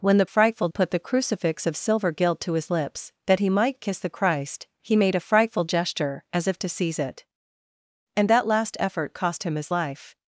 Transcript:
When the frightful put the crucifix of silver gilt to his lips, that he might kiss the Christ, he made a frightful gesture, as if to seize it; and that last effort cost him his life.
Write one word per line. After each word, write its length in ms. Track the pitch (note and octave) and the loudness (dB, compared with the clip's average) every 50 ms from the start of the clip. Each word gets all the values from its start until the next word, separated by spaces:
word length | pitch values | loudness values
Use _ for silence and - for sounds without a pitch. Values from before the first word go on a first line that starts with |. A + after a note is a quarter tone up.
When 160 | - G3 G3 | 2 4 4
the 80 | G3+ F#3+ | 4 4
frightful 440 | - - G#3+ G#3+ A3+ A3 - - E3 - | 4 4 4 4 4 2 0 -2 -2 0
put 180 | - F#3+ - | 0 0 0
the 80 | - E3+ | 0 -4
crucifix 640 | _ - - B3+ C4 - G#3+ - - E3 D#3+ - - | _ 0 -2 -2 0 0 -4 0 0 -2 -2 0 -4
of 100 | E3 D#3 | -4 -4
silver 360 | - - - A3 A3 G3+ F3 | -2 0 0 0 2 0 -2
gilt 280 | D#3 - F3+ F3 E3+ - | 0 2 0 0 0 -2
to 120 | - F3+ E3 | -4 -2 -2
his 160 | E3 D#3 - | -2 -2 -2
lips, 420 | F3 E3 D3 - _ - - - _ _ _ | -2 -2 -2 -4 _ -14 -16 -16 _ _ _
that 140 | - F#3+ F#3 | 2 2 2
he 100 | G3+ F#3+ | 4 2
might 320 | F#3+ G3+ A3 C4+ C4 _ | 2 2 2 0 -2 _
kiss 160 | - G3+ F#3 | -6 -6 -6
the 120 | - - E3+ | -4 -6 -8
Christ, 580 | - - G3+ F3+ D#3+ C#3+ C#3 - - - - _ _ _ | -4 0 0 0 0 0 -4 -8 -12 -16 -18 _ _ _
he 160 | _ - A3 | _ 2 4
made 200 | G#3+ G3+ F#3+ F#3 | 4 4 4 2
a 40 | F3 | 0
frightful 440 | - - G#3+ G#3+ A3+ A3 - F#3+ E3+ | 0 2 2 2 2 2 0 -2 -2
gesture, 600 | E3 - E3+ F3 - - - D#3 C#3 C#3 C#3 _ _ | 0 0 0 0 -2 -4 -4 -4 -4 -4 -8 _ _
as 140 | - F3 E3 | -4 -2 0
if 140 | G3 F3+ _ | 0 -2 _
to 100 | - F3 | -6 -8
seize 300 | - - F3+ E3 D#3+ - | -4 -2 -4 -2 -2 -2
it; 260 | C#3+ C3 - - _ _ _ _ _ _ _ _ _ _ _ _ _ _ _ _ _ _ _ | -4 -4 -6 -12 _ _ _ _ _ _ _ _ _ _ _ _ _ _ _ _ _ _ _
and 140 | G#3 G#3 G3 | 0 2 4
that 160 | A3 B3 - | 4 2 4
last 320 | - G#3+ A3 A3+ - - - | 2 0 0 0 -4 -4 -4
effort 340 | F#3 F#3+ - F3 D3+ - _ | -4 -2 -2 -4 -6 -6 _
cost 280 | - F#3+ E3+ E3 - | -4 -4 -4 -4 -4
him 140 | - F3 D3+ | -6 -4 -4
his 180 | D3+ D3 - | -4 -4 -2
life. 460 | F3 F3 E3 C#3+ C3+ - - - _ _ _ _ _ | -2 -2 -2 -4 -8 -12 -16 -20 _ _ _ _ _